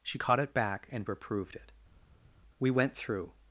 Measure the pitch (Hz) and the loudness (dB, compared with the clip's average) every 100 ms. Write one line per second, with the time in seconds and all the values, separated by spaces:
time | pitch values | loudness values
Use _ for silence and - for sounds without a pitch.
0 | - - - 123 143 127 107 98 - 123 | -8 -4 4 4 4 0 -2 -4 -6 -8
1 | 101 123 - 104 92 - - - - - | -6 -8 -4 -4 -4 -10 -18 -20 -20 -20
2 | - - - - - _ 131 127 131 - | -20 -20 -20 -20 -20 _ 2 4 2 -2
3 | - 101 85 - - | -4 -4 -4 -14 -20